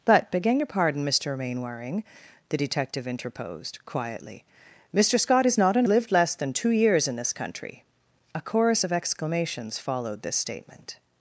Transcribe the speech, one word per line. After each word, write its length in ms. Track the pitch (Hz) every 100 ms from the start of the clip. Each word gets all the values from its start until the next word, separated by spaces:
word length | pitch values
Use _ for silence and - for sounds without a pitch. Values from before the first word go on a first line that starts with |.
"But, 280 | - 208 214
begging 280 | 185 208 262
your 100 | 302
pardon, 360 | 196 165 143
Mister 340 | 143 139 147 135
Mainwaring," 680 | 127 123 123 117 123 190 - - - _ _
the 60 | 147
detective 480 | 143 156 131 139
interposed, 800 | 123 123 123 - 104 82 - -
quietly, 600 | - 143 117 113 - - _ _ - - _
"Mister 260 | 190 214 233
Scott 260 | - 254
is 140 | 254 220
not 160 | 185
an 100 | 214 240
Lived 240 | 214 233
less 240 | 185 170 -
than 160 | 139
two 180 | 127 233
years 380 | 226 220 175 139
in 80 | 120
this 160 | 120
country." 500 | - 101 - - - _ _ _ _ _
A 80 | 170
chorus 440 | - 220 226 226
of 80 | 185
exclamations 840 | 175 - - 156 170 170 - 110 -
followed 460 | - 127 117 104
this 140 | 85 -
statement. 600 | - 95 - - - - _ _